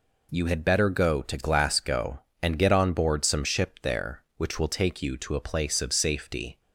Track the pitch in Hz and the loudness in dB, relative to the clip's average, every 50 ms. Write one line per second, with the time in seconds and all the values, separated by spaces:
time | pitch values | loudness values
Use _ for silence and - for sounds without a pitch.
0 | _ _ _ _ _ _ - 87 85 82 87 80 78 92 92 98 104 101 90 - | _ _ _ _ _ _ -2 -2 0 0 0 0 2 2 4 4 4 2 4 4
1 | 90 82 76 67 65 - - 69 - 78 78 73 73 71 - - - - 67 60 | 4 4 4 0 -2 -4 -8 -6 -2 2 2 2 2 2 0 -2 -2 -2 -2 -2
2 | 57 - 65 - _ _ _ _ - 85 80 78 92 98 98 95 95 92 82 82 | -2 -4 -8 -10 _ _ _ _ -2 -2 2 2 4 4 6 4 4 2 0 0
3 | 82 78 76 73 - - - 76 69 - - - 92 - _ - - 67 62 53 | 0 0 0 0 0 0 0 0 -2 -2 -2 -2 -2 -4 _ -6 -4 -2 -2 -2
4 | 50 57 - - _ _ _ _ 80 - - - 80 76 - - 98 90 - - | -4 -6 -10 -12 _ _ _ _ -4 -4 -2 -2 -2 -2 0 0 0 0 0 -2
5 | - 69 64 - - - 76 71 - - - 80 76 73 - - 76 69 - - | -4 -4 -4 -6 -6 -4 -4 -4 -4 -4 -2 -2 -2 -2 -2 -4 -2 -2 -2 0
6 | - 80 76 69 - - - 60 - - - _ _ _ | 0 0 -2 -4 -6 -10 -10 -8 -8 -10 -14 _ _ _